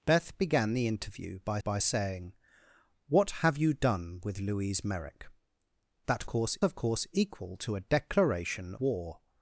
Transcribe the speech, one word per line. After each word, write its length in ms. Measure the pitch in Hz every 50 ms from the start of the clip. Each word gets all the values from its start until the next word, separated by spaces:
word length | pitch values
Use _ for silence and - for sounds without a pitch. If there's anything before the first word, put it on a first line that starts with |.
| _
Beth 320 | - 160 170 - - -
began 360 | - 190 160 156 135 110 107 117
the 140 | 127 120
interview 520 | 113 110 107 - - - - 90 90 92 95
by 180 | _ - 104 104
by 180 | - 107 101 101
saying: 560 | - - - 110 101 98 95 90 87 92 - _ _ _ _ _ _ _ _ _ _ _ _ _ _ -
"What 220 | 139 190 202 - - -
have 140 | - 160 147
you 160 | 147 156 156
done 480 | 147 - - 127 104 87 87 85 87 87
with 160 | 90 104 98 101
Louise 460 | 98 98 104 101 98 98 98 - -
Merrick?" 420 | 101 98 87 78 69 _ _ - - - _ _ _ _ _ _ _ _ _ _ _ _ _ _
That 220 | - 123 - -
course, 320 | - - 117 113 - - -
of 120 | - 175 -
course, 320 | - - 117 113 - - -
equal 440 | - 185 214 - - - 98 90 92 -
to 160 | - - 104
a 60 | 98
declaration 920 | 95 _ - 98 - _ - 202 190 147 95 87 87 - - - 90 90 95 -
war. 400 | 127 139 117 90 85 82 82 - _ _ _ _